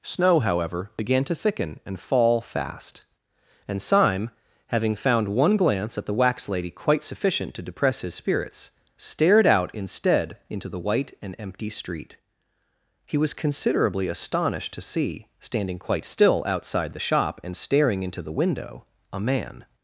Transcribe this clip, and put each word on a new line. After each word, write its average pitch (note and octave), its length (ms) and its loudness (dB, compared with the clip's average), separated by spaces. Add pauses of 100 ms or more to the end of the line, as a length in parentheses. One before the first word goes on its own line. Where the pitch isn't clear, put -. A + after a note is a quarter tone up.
Snow, F3 360 4
however, F2 580 0
began B2+ 280 2
to E3+ 100 -2
thicken D#3 520 -2
and G2 140 -6
fall A#2+ 400 2
fast; - 600 -8 (680)
and G2 140 -4
Syme, A#2 480 2 (380)
having A2 280 0
found A2+ 320 2
one C#3 300 2
glance A2 400 0
at G#2+ 80 -6
the G#2+ 80 -4
wax B2 340 2
lady F2+ 240 -4
quite - 320 0
sufficient - 540 -4
to F#2 80 -10
depress B2+ 400 0
his F2+ 100 -4
spirits, - 560 -4 (300)
stared F#3+ 480 4
out F#2+ 280 4
instead G2+ 640 -2 (140)
into G2 180 -6
the F2+ 100 -6
white G#2 440 -2
and F#2+ 180 -8
empty G2+ 300 -8
street. - 480 -10 (880)
He - 120 -2
was D3 160 2
considerably B2+ 760 0
astonished G#2+ 640 -2
to - 80 -8
see, - 460 -4 (120)
standing F#2 400 -2
quite - 260 -2
still D3+ 400 4
outside F2+ 460 -2
the - 80 -12
shop C3 420 0
and F2+ 140 -8
staring B2 480 2
into F2+ 180 -6
the D#2+ 160 -6
window, A2 460 -2 (300)
a G2 80 -4
man. A2+ 440 -4 (180)